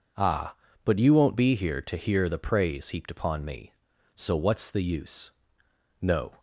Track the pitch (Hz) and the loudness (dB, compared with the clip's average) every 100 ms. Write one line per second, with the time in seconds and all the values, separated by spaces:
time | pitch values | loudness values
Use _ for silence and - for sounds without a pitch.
0 | _ - 95 78 76 - _ _ - 101 | _ 0 0 0 -6 -12 _ _ 0 4
1 | 127 151 143 104 127 123 90 67 - 87 | 6 6 6 4 2 2 -2 -4 -6 -6
2 | - 98 90 80 - 107 87 69 - 87 | 0 0 0 -2 -2 0 0 -2 -8 -10
3 | - - 85 78 73 69 - _ _ _ | -10 -6 -4 -4 -6 -12 -16 _ _ _
4 | _ - - 82 90 110 - 104 90 80 | _ -10 -2 0 0 -2 -4 -4 -2 -4
5 | - - - _ _ _ _ _ _ _ | -6 -10 -12 _ _ _ _ _ _ _
6 | 92 80 60 - | 0 0 -2 -12